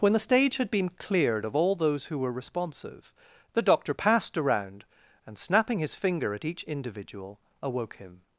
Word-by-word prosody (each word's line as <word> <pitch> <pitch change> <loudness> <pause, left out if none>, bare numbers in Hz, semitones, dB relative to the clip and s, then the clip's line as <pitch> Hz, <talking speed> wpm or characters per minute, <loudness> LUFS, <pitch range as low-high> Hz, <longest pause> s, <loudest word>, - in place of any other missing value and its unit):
When 205 0 +6
the 225 - +4
stage 255 +4 +4
had 255 -2 -2
been 195 -4 +1
cleared 170 - 0
of 110 - -6
all 180 +6 +3
those 150 -5 0
who 155 - -6
were 130 -2 -2
responsive, 150 +6 -8 0.4
the - - +3
doctor - - +3
passed 220 -5 +2
around, 100 -9 -1 0.4
and, 110 -1 -15
snapping 215 - +2
his 155 - -3
finger 175 - -1
at 105 - -10
each 170 +3 -4
individual, 105 -8 -9 0.2
awoke 125 -5 -4
him. 90 -2 -18
155 Hz, 180 wpm, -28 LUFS, -, 0.4 s, When